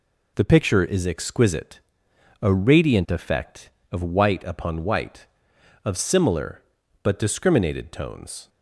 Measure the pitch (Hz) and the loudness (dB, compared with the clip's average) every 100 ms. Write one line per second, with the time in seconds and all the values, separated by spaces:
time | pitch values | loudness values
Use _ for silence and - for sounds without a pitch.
0 | _ _ _ - 104 160 - 104 85 101 | _ _ _ -4 4 4 6 2 2 -2
1 | 90 82 - - 110 80 - - _ _ | -4 -6 -8 2 2 2 -8 -20 _ _
2 | _ _ _ _ 107 95 104 156 156 107 | _ _ _ _ 0 2 4 4 6 2
3 | 87 85 - 73 - - - _ _ 90 | 0 -6 -4 -6 -6 -20 -20 _ _ -6
4 | 87 90 104 92 - 82 85 80 85 98 | -2 2 2 0 -6 -8 -6 -6 -4 -4
5 | 60 - - _ _ _ _ _ - 92 | -6 -16 -20 _ _ _ _ _ -6 -6
6 | - 147 127 80 55 - _ _ _ _ | 0 2 2 0 -4 -12 _ _ _ _
7 | 104 101 107 - 190 147 85 67 60 - | -4 -2 -4 -2 2 2 0 -4 -12 -12
8 | 64 50 - - - _ | -12 -12 -16 -18 -20 _